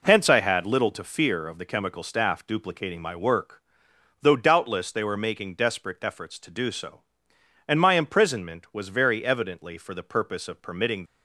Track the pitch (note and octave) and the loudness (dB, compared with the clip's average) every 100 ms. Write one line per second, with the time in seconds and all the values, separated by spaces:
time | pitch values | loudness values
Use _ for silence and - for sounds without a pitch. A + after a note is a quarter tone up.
0 | - G#3+ - B2 G2 F2+ F#2 C3 A2+ - | 6 6 8 4 4 0 2 2 0 -2
1 | F2+ - D3 F2 D#2+ D#2+ F2+ A2+ F#2+ F2 | -10 -2 0 0 -6 -12 -6 -4 -4 -8
2 | D#2+ A2+ G#2+ D#2+ - A2 F#2 F2 F#2+ E2+ | -8 -2 -2 -2 -4 -6 -6 -8 -8 -8
3 | E2 E2+ G#2+ A2+ - - _ _ _ _ | -10 -4 0 0 -2 -20 _ _ _ _
4 | _ _ D3 C#3+ D#3 E3 A#2+ G2 F2+ A2+ | _ _ 4 6 6 4 2 -4 -4 -4
5 | G#2+ G2+ A2 G#2 G2 F2 A#2 - F#2+ F#2 | -4 -2 -4 -6 -10 -2 -2 -2 -10 -8
6 | G#2+ - E2 - - F2 B2 - C#2+ - | -8 -8 -16 -16 -12 -6 -4 -6 -12 -16
7 | _ _ _ _ _ _ - D3+ F#3 F3+ | _ _ _ _ _ _ -2 2 4 4
8 | D3+ G3 G#3 A#2+ F2 E2 - G#2 G2 G#2+ | 2 4 4 2 -8 -12 -12 -10 -4 2
9 | C3 A2 A2+ B2+ F#2 F2 F2 E2+ - F2+ | 2 2 0 0 -2 -8 -12 -14 -12 -12
10 | - A#2 G2+ F2+ - E2+ - F2 A#2 G#2 | -4 -4 -2 -6 -10 -14 -12 -4 -2 -2
11 | E2+ _ | -8 _